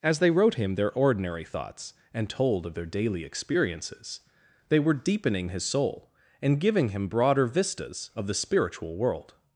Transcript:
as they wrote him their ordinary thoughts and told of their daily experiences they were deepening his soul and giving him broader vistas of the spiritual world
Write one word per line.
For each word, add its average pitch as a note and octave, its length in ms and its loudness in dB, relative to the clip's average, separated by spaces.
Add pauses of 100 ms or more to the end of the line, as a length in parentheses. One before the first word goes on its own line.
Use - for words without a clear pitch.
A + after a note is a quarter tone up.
as D#3 160 2
they F3 120 6
wrote G3 240 4
him F#2+ 200 0
their G2+ 180 0
ordinary F#2+ 520 2
thoughts - 480 -10 (200)
and A2+ 160 -2
told G#2+ 360 0
of E2+ 80 -6
their E2+ 120 -6
daily G2 380 -2
experiences - 960 -6 (480)
they D#3 100 6
were D#3 140 2
deepening B2 560 -2
his F2+ 160 -6
soul - 440 -2 (320)
and C#3+ 180 2
giving F3+ 300 2
him G2+ 180 -2
broader B2+ 380 2
vistas C3+ 720 -4
of G#2+ 120 -4
the G2+ 60 -2
spiritual E2+ 600 -2
world F#2 400 -4 (200)